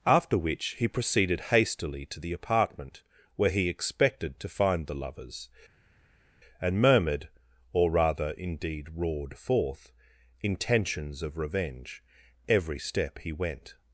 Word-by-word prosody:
After - - +6
which - - -1
he 115 - +3
proceeded 95 -8 +1
hastily 75 -11 +2
to - - -9
the 85 0 -5
apartment 85 -7 -1 0.3
where - - +3
he 95 -2 +2
expected 65 -5 0
to - - -8
find 90 -6 +1
the 75 - -6
lovers, 65 -2 -10 1.1
and 90 +4 0
murmured, 80 - +5 0.4
or 85 -1 +4
rather 80 -3 +2
indeed 80 -4 -6
roared 80 -4 -4
forth, 65 - -1 0.5
intentions 90 - 0
of 80 0 -6
revenge 75 -5 -5 0.5
every 80 -4 +2
step - - -3
he 80 - -7
went. 80 -3 -6
80 Hz, 125 wpm, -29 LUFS, 75-90 Hz, 1.1 s, After